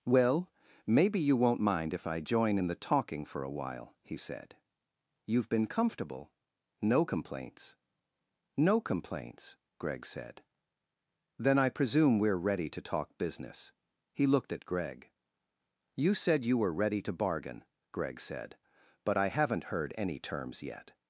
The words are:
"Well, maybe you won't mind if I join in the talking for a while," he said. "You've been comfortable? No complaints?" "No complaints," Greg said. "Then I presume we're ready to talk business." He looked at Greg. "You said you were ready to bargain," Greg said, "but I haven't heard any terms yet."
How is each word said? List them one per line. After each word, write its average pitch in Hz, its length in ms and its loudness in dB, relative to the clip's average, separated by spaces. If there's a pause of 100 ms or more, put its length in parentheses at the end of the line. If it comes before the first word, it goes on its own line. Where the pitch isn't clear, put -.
"Well, 127 460 4 (360)
maybe 185 320 4
you 143 180 4
won't 120 240 4
mind 85 320 0
if 85 140 -6
I 82 140 -2
join 110 360 2
in 95 120 0
the 87 80 -2
talking 85 500 -2
for 73 180 -8
a 69 80 -6
while," 64 500 -8
he - 140 -10
said. 62 400 -12 (720)
"You've 117 240 -2
been 110 180 2
comfortable? 76 640 -4 (500)
No 123 240 4
complaints?" - 720 -6 (800)
"No 190 240 4
complaints," - 760 -6 (220)
Greg 67 260 -6
said. - 380 -12 (960)
"Then 135 180 4
I 135 120 4
presume 127 500 4
we're 98 300 2
ready 87 200 0
to - 120 -8
talk - 360 -4
business." 71 540 -6 (400)
He 143 140 2
looked 135 260 2
at - 140 -8
Greg. 78 440 -4 (840)
"You 170 200 2
said 156 320 0
you 123 120 2
were 95 240 0
ready 104 200 0
to 104 100 -6
bargain," 78 520 -4 (280)
Greg 69 280 -6
said, - 380 -12 (460)
"but 101 120 0
I 98 120 2
haven't 117 440 0
heard 82 240 -4
any 90 240 -4
terms 65 420 -8
yet." 60 340 -14 (140)